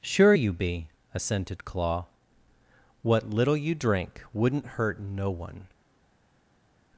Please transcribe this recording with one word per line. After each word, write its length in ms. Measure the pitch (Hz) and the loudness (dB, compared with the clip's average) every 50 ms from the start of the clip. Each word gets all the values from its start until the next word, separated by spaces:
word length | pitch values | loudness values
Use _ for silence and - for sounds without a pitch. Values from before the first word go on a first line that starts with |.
| - | -8
"Sure 300 | - - - 196 208 | -4 4 6 6 8
you 220 | 208 180 120 104 90 | 8 6 4 0 0
be," 340 | 82 98 87 87 85 82 - _ _ _ _ - | 0 -2 -2 -2 -6 -8 -12 _ _ _ _ -8
assented 520 | 95 - - 110 98 95 - 95 - - | -8 -4 -2 -2 -2 -2 -4 -8 -12 -12
Claw. 420 | - - 92 85 85 85 85 87 - _ _ _ _ _ _ _ _ _ _ _ _ _ _ _ _ _ _ - | -8 -4 -2 0 0 0 -2 -4 -10 _ _ _ _ _ _ _ _ _ _ _ _ _ _ _ _ _ _ 2
"What 260 | 113 113 113 - 107 | 2 2 2 2 0
little 280 | 104 110 123 139 156 | 0 2 2 2 2
you 180 | 151 143 156 170 | 0 0 -4 -4
drink 460 | 151 127 117 101 92 85 - - - - - - | 0 2 2 2 2 0 -4 -10 -20 -20 -10 -2
wouldn't 320 | 104 113 127 135 143 - | 0 2 2 2 0 -4
hurt 340 | - - - 113 107 - - | -6 -6 -2 -2 -2 -2 -6
no 280 | 101 98 98 98 98 98 | -8 -8 -6 -4 -4 -4
one. 360 | 92 85 87 90 92 95 95 - _ _ _ _ _ _ _ _ _ _ _ _ _ _ _ _ _ _ _ _ _ _ _ _ _ | -4 -6 -10 -12 -14 -16 -18 -20 _ _ _ _ _ _ _ _ _ _ _ _ _ _ _ _ _ _ _ _ _ _ _ _ _